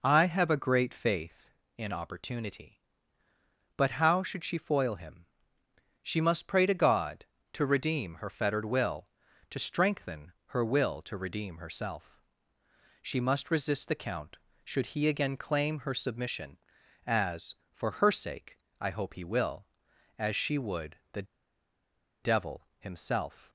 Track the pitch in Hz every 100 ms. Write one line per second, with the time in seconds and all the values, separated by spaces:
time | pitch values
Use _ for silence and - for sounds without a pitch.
0 | 131 151 175 175 165 151 - 127 123 -
1 | 117 95 80 - _ _ _ - 107 87
2 | 85 87 - 123 110 - - _ _ _
3 | _ _ _ _ _ _ _ - 135 131
4 | 160 180 180 180 - 165 - 143 127 95
5 | 80 - - _ _ _ _ _ _ _
6 | - 165 160 170 - 190 185 185 147 104
7 | 78 82 - _ _ - 139 139 156 160
8 | 95 82 101 - 104 107 107 127 107 78
9 | - _ _ _ _ 127 - - 190 202
10 | - 80 76 _ _ 123 113 139 113 73
11 | - 98 95 95 101 80 82 - 104 80
12 | - _ _ _ _ _ _ _ _ _
13 | - 127 123 139 - 160 147 139 - 156
14 | - 87 76 - _ _ - 139 120 147
15 | 151 147 139 135 - 147 147 156 139 127
16 | 131 117 123 - 143 - _ _ _ _
17 | - 113 95 85 - - _ _ 110 -
18 | 208 - - 69 - - _ _ 98 87
19 | 95 - 87 113 95 - - _ _ _
20 | _ - 110 107 - 147 117 87 78 -
21 | _ 104 95 _ _ _ _ _ _ _
22 | _ _ - 110 85 69 _ _ 101 90
23 | - 117 73 - -